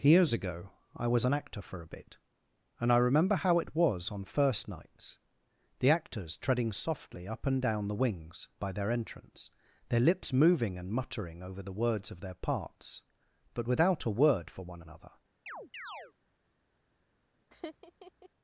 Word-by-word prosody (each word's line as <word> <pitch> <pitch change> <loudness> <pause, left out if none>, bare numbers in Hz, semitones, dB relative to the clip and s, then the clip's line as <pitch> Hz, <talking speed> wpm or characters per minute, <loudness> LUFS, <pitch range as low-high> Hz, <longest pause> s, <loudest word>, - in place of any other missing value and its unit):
Years 160 0 +7
ago, 90 -4 -5 0.2
I 120 - -4
was 120 0 +3
an 125 - +3
actor 145 -7 -4
for 95 -2 -10
a - - -16
bit, - - -15 0.6
and 120 +1 +2
I 120 - +7
remember 150 - +4
how 180 -2 +3
it 165 - -7
was 135 - +2
on 100 -2 -7
first 140 0 +2
nights; - - -12 0.6
the 130 - +5
actors 110 - -1
treading 125 -4 0
softly 100 - -1
up 110 - -8
and 135 -1 +1
down 110 -5 -1
the 105 0 -4
wings, 85 -10 -3
by 100 -1 -3
their 100 +1 -3
entrance, 120 -1 -6 0.4
their 120 - +3
lips 170 +3 +2
moving 135 - +4
and 90 +2 -8
muttering 105 -8 -5
over 95 +1 -9
the 95 +1 -9
words 110 -5 0
of - - -12
their 95 0 -8
parts, - - -6 0.5
but 120 -1 -5
without 165 +8 +3
a 110 -3 -2
word 130 - +4
for 95 - -11
one 85 -1 -12
another. 80 0 -18
115 Hz, 155 wpm, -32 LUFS, 95-135 Hz, 0.6 s, Years